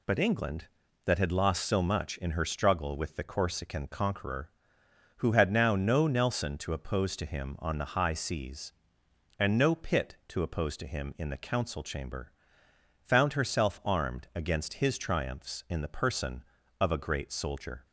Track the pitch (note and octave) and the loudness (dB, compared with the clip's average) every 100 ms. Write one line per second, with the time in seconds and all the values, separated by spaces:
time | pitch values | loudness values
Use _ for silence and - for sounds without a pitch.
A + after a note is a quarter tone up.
0 | - G2+ G#3 F#3+ D2 D2+ - _ _ _ | 0 2 2 2 -2 -6 -10 _ _ _
1 | - F2 F2+ F#2 G2 F2+ - G2+ F2 G2+ | 0 2 4 4 2 2 0 2 2 0
2 | - - F2 D#2+ D#2 - G2+ F2+ D2 C#2+ | -2 -4 -2 0 -2 4 4 4 0 -2
3 | D2+ - - - F2 - - D#2 C#2 - | -4 -4 -4 0 0 -2 -6 -6 -6 -2
4 | G2+ G2 - C2+ C#2 _ _ _ _ _ | -2 -2 -6 -8 -8 _ _ _ _ _
5 | _ _ B2 A2+ F#2+ A2 A#2 G2 G2 C3 | _ _ 4 8 8 6 4 4 4 4
6 | D#3+ B2 B2 - D2 C#2+ - D#2+ - G2+ | 4 4 2 0 -4 -4 -4 -4 0 0
7 | F#2+ - D2+ D2+ C2+ C#2 D#2+ D2+ C#2+ F#2 | 0 -2 -6 -4 -6 -6 -4 -2 -2 0
8 | F2 D#2+ - E2 C2 C#2 - _ _ _ | 0 -2 -4 -6 -6 -12 -14 _ _ _
9 | _ _ _ - G2+ A2 D3 D#3+ - A#2+ | _ _ _ 0 2 4 4 2 0 0
10 | - - - - D#2+ - D#2 - - D2+ | 0 -12 -8 -4 -2 -2 -4 -4 -8 -6
11 | C#2+ - D2+ C#2 - - F#2+ D#2+ C#2+ D#2 | -8 -6 -6 -6 -4 -4 -4 -8 -8 -8
12 | C2 C2 A#1+ _ _ _ _ _ _ _ | -8 -10 -12 _ _ _ _ _ _ _
13 | - B2+ C#3+ C#3+ B2 - G#2+ - G#2 F#2 | 2 4 4 0 -2 2 0 0 0 0
14 | C2+ B1 - - E2 D#2+ - - C3+ C3 | 0 -4 -8 -6 -2 -2 -2 -2 -2 -2
15 | - E2+ C2 C2 - - - E2 D2 - | -2 -2 -2 -8 -12 -14 -6 -4 -4 -2
16 | B2+ - C2 B1 - _ _ _ F#2+ D#2+ | -2 -2 -6 -8 -14 _ _ _ 0 0
17 | - C#2+ - - D2 C#2+ - A#1+ _ | 0 -2 -2 -6 -4 -4 -8 -12 _